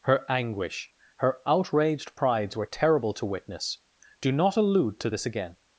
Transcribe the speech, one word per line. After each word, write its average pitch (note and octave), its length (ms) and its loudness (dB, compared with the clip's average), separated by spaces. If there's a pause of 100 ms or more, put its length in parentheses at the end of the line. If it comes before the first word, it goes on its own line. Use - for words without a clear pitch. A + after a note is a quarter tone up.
Her C3 280 2
anguish, A2+ 640 -4 (260)
her C3 280 0
outraged D#3 720 0
prides A2+ 400 0
were A2 100 -2
terrible C#3 520 2
to - 100 -6
witness. G2 540 -6 (420)
Do C3+ 120 2
not F3+ 240 2
allude G3 440 2
to A2+ 100 -2
this G#2 160 -4
again. G2+ 320 -6 (220)